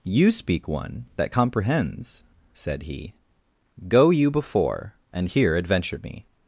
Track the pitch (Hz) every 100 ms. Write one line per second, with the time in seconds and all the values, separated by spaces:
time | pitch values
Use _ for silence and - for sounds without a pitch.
0 | 92 107 196 226 - 82 - 76 - -
1 | 123 - 85 123 120 120 104 156 92 -
2 | 120 - _ _ _ - - 69 76 69
3 | 87 _ _ _ _ _ _ - 92 117
4 | 156 165 143 147 - 104 69 50 - _
5 | _ 90 90 139 104 82 85 95 - -
6 | 73 - - _